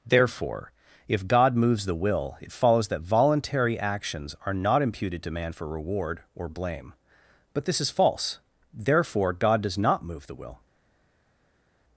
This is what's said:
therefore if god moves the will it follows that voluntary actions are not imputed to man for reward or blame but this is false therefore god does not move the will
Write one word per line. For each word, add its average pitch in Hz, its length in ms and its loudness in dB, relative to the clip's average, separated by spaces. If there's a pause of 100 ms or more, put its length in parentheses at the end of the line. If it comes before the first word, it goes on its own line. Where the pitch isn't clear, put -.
therefore 113 640 2 (360)
if 98 200 -2
god 123 280 6
moves 117 300 2
the 92 100 -2
will 82 460 -2
it - 100 -16
follows 117 360 4
that 82 140 -4
voluntary 120 800 2
actions 101 560 -6 (100)
are 98 80 -2
not 104 280 2
imputed 98 420 -4
to 80 80 -6
man 82 220 -4
for 80 140 -8
reward 82 540 -6 (140)
or 87 140 -8
blame 80 460 -8 (600)
but 143 100 -2
this - 160 -2
is 143 100 -2
false - 500 0 (320)
therefore 110 600 2
god 107 300 2
does 98 160 -2
not 131 260 0
move 82 220 -10
the 67 100 -14
will 62 240 -14 (1400)